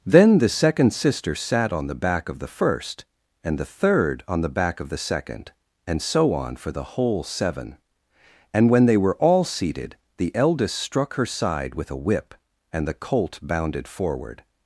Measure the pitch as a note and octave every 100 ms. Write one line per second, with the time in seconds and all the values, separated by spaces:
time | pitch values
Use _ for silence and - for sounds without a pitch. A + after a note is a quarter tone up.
0 | - D#3+ G#3+ G3+ A2+ - D#3 D#3+ B2+ -
1 | D3+ - E2+ D2+ - A#2 A2+ E2 C#2+ C2
2 | F2+ F2 - C#2 C2+ - F3 D2 - -
3 | - _ _ _ E2 D2 C#2+ - G3 F#3+
4 | D#2+ C2 - F2 E2 C2 F2 - C#2+ D2
5 | - D#2 - A1 - _ _ _ - D#2
6 | - D#3+ D#3 D2+ B1 - D#2+ C#2+ C2+ -
7 | B2 G2 C#2+ - F#2+ C2+ A1+ B1 _ _
8 | _ _ _ _ _ G#2+ A#2 B2 A#2+ G#2+
9 | F#2+ - D#3 F#3 F3 - F2 C2 B1 -
10 | _ - F2+ A2 D3 D#3+ G2+ - - C3+
11 | C#3 - A#2+ - G#2 D2+ C2+ B1+ D2+ C2+
12 | D2+ G2 - - _ _ _ E2 D2+ -
13 | - C3 E2+ - D2 E2 D#2+ C#2+ C2+ -
14 | F2+ C2 A1+ - _ _